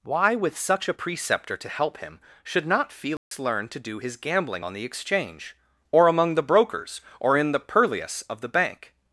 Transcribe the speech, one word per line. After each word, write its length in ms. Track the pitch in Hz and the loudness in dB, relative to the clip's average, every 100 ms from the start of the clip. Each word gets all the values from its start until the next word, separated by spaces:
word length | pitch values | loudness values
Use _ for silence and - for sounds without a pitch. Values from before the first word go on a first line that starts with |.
Why, 320 | - 156 196 | -2 2 2
with 220 | 233 175 - | 2 -2 -2
such 320 | - 190 - | 0 0 0
a 40 | |
preceptor 640 | - - 175 - 101 - 95 | -4 -6 -6 0 0 0 -8
to 120 | 101 | -8
help 280 | - 151 - | -2 -2 -2
him, 240 | 78 78 - - | -16 -16 -20 -20
should 240 | - 180 156 | -4 -2 2
not 260 | 214 - | 0 0
Felix 460 | - 139 156 _ - | -6 -6 -6 _ -4
learn 300 | 127 110 107 | -2 -2 -4
to 100 | 143 | -10
do 200 | 120 107 | -8 -8
his 200 | 123 120 | -8 -8
gambling 480 | 147 185 151 92 | -2 -2 -2 -6
on 120 | 90 | -6
the 100 | 98 | -8
Exchange, 720 | 120 - - 196 113 80 - - _ _ _ | -10 -10 -4 -4 -4 -12 -18 -20 _ _ _
or 160 | 156 170 | 6 6
among 260 | 165 170 | 6 2
the 80 | 160 | 0
brokers, 600 | 143 196 233 78 - - - - | 4 4 4 -2 -10 -16 -18 -2
or 180 | 123 139 | 2 4
in 140 | 151 | 2
the 80 | 143 | -2
purlieus 600 | - 214 226 101 78 - - | 2 2 2 0 -6 -10 -10
of 120 | 110 | -10
the 60 | 120 | -2
Bank? 460 | - 180 82 - _ _ | 0 0 -4 -20 _ _